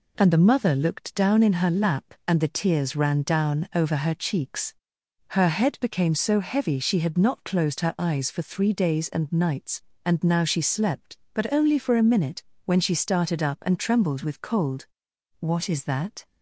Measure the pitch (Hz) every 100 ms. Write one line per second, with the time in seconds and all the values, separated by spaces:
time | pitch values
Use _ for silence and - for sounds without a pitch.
0 | _ - 190 165 190 269 185 135 160 -
1 | - - 196 220 220 175 180 175 208 135
2 | _ - - 170 156 - 196 156 135 147
3 | 147 143 143 160 151 147 160 175 156 147
4 | 156 160 - 190 135 - - _ _ _
5 | _ _ _ 196 175 160 262 - 240 -
6 | 170 156 - 208 185 254 - 135 - 180
7 | 165 156 214 - - 185 151 - 165 -
8 | 175 143 135 - - - 202 196 175 156
9 | 160 165 151 165 170 139 - - - -
10 | 175 170 175 170 165 175 151 - 214 139
11 | _ - - - 214 285 302 294 - 233
12 | 226 240 135 - - - - 180 - 170
13 | - 185 170 165 151 143 - 180 - 240
14 | 170 135 151 143 - 226 143 135 - _
15 | _ _ _ _ 160 170 185 147 - 135
16 | 185 - - _